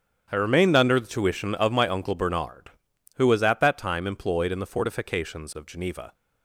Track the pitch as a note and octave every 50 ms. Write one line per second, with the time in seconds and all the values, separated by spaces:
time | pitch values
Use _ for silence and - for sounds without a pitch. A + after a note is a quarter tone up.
0 | _ _ _ _ _ _ - G2+ G2+ G#2+ B2 D#3+ F#3+ F#3+ D#3 C3 B2+ B2 B2+ B2+
1 | A#2 - - A#2+ G#2 F#2 F2 - - G2+ G#2 E2 G#2+ A2 A#2 B2 A#2+ F2+ F#2+ F#2+
2 | F#2 - G2 E2+ F#2 F2+ F2 E2+ D2+ A#1+ B1+ - _ - _ _ _ _ _ _
3 | _ - _ - C3 B2 A#2 G#2 A2 G#2+ A#2 - D3 D3 C#3+ - - F#2+ F2 E2+
4 | F2+ G2 G2 - - G#2 F2 E2+ E2+ F2+ F#2 F#2 F#2+ - - A#2+ A2+ A2+ - -
5 | - - - F2+ D#2+ - - E2 D#2 D2+ - D#2 D2+ - - E2+ F2+ F2+ E2 D2+
6 | B1 A#1 _ _ _ _ _ _